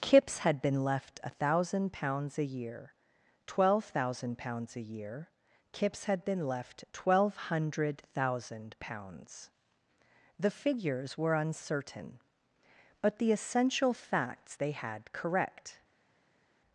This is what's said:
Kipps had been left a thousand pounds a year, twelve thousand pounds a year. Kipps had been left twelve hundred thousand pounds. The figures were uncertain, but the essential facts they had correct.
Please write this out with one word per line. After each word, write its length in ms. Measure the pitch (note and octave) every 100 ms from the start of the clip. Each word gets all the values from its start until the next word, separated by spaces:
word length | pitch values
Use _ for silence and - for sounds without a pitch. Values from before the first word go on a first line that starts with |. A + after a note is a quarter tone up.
Kipps 380 | - C4+ - -
had 240 | F3 C#3+
been 200 | C#3+ C3+
left 360 | C3+ C3+ - -
a 60 | C#3
thousand 640 | - C#3+ E3 F3+ G3 G3
pounds 460 | - C#3+ C#3 C#3+ -
a 40 |
year, 520 | C#3+ C3 A#2 A2+ - _ _ _ _ _
twelve 400 | - - F#3+ G#3
thousand 520 | - D3+ B2+ B2+ B2 A#2+
pounds 380 | B2+ A#2 A#2
a 60 | B2
year. 480 | A2 A2 G#2 B2+ E3 _ _ _ _
Kipps 340 | - G3+ -
had 200 | - F#3+
been 220 | G3+ F#3+ C#3+
left 360 | B2+ - - -
twelve 420 | - - F#3 G#3
hundred 680 | - - D#3+ D#3 D#3+ D3+ C#3+ -
thousand 640 | - C3 B2+ - A2+ A2 -
pounds. 720 | - A2 F#2+ D#2+ - - - _ _ _ _ _ _ _ _ -
The 120 | G3+
figures 680 | - C#4+ B3+ E3+ B2+ C3+ -
were 180 | D#3+
uncertain, 840 | D#3 D#3 D3+ - D3 - - D#2+ B2+ _ _ _ _ _ - - _
but 180 | G#3 G#3
the 140 | A3+
essential 600 | G#3+ - B3 B3+ - B3+
facts 640 | A#3 - F3 A#2+ - -
they 200 | - C#3+
had 380 | C#3 A#2 G#2+ -
correct. 680 | - E3+ F#3 - - - - _ _ _ _ _ _ _ _ _